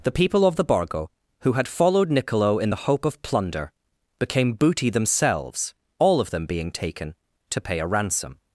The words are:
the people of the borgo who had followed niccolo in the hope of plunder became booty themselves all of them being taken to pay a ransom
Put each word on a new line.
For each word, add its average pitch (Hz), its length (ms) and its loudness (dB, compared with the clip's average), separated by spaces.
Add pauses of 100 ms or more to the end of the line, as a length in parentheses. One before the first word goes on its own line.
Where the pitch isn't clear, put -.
the 127 80 0
people 185 340 2
of 180 100 2
the - 80 0
borgo 87 460 -2 (320)
who 131 120 2
had 123 140 -2
followed 185 420 2
niccolo 107 500 2
in 110 100 0
the 107 160 -2
hope 139 220 0
of - 160 -4
plunder 82 500 -2 (480)
became 123 340 0
booty 151 360 2
themselves 107 840 -2 (240)
all 175 220 4
of 104 100 -2
them 82 160 -4
being 85 260 -4
taken 80 420 -8 (360)
to - 100 -2
pay 87 180 -4
a 80 80 -2
ransom 92 540 -4 (140)